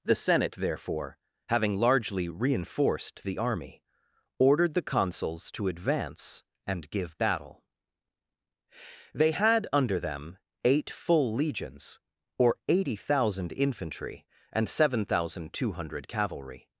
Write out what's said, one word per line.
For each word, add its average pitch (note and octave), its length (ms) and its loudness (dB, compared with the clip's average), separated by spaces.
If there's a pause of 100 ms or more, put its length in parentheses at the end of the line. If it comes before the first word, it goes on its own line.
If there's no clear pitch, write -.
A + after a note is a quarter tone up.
The A3 120 4
senate D3 420 2
therefore, D#2 600 -4 (320)
having G#2+ 260 2
largely G#2+ 520 0
reinforced G2 960 -2
the G2 140 -2
army, G#2 460 -4 (560)
ordered D3 340 6
the F3 80 0
consuls F2+ 720 -2
to G2+ 160 -4
advance F2+ 760 -4 (220)
and F2+ 240 -4
give F#2 280 -4
battle. E2 460 -4 (1500)
They D#3 180 4
had A3 400 2
under A#2+ 280 2
them D2+ 380 -6 (260)
eight C#3 260 2
full C#3+ 440 2
legions, G#2+ 680 -4 (380)
or B2 200 6 (100)
eighty E3 280 2
thousand G2+ 560 0
infantry F2+ 760 -4 (260)
and A2 160 0
seven B2+ 380 2
thousand E2+ 480 -2
two A2 200 -2
hundred D#2 340 -6
cavalry. D2 640 -6 (100)